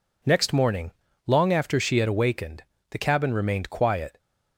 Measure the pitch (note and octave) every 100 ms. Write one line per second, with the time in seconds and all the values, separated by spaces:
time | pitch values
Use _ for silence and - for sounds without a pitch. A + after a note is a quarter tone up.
0 | _ _ C3+ F3 - C#3 B2+ F#2+ D#2+ _
1 | _ _ - C3+ F3+ E3+ - C3+ - B2
2 | A2 G2+ A#2+ A#2 E2 D#2 _ _ _ -
3 | - D3 C#3+ A2 G2+ G2 F#2 - A#2 F#2+
4 | D#2 _ _ _ _